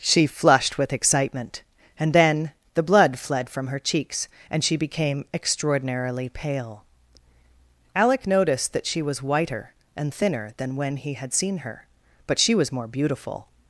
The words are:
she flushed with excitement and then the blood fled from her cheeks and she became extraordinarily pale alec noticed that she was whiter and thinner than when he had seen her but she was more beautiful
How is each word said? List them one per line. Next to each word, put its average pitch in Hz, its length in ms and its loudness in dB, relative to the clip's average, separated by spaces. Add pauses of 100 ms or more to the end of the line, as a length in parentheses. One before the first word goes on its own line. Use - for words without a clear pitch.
she - 220 4
flushed - 540 4
with 139 140 0
excitement 135 680 -2 (380)
and 160 120 2
then 156 420 4 (200)
the 170 80 0
blood 160 380 4
fled 127 320 -4
from 131 160 -6
her 139 100 -6
cheeks - 500 -4 (220)
and 156 140 0
she 160 140 0
became 147 560 -2
extraordinarily 127 960 -2
pale 123 560 -8 (1080)
alec 247 320 4
noticed 190 460 2
that - 140 -4
she - 160 -4
was 143 200 -4
whiter 139 520 -2 (240)
and 147 160 -4
thinner 113 460 -2
than 131 180 -6
when 139 220 -4
he 139 160 -8
had 127 200 -8
seen 190 260 -2
her 113 280 -12 (400)
but 139 120 0
she - 160 4
was 170 160 2
more 123 160 -6
beautiful 131 640 -4 (220)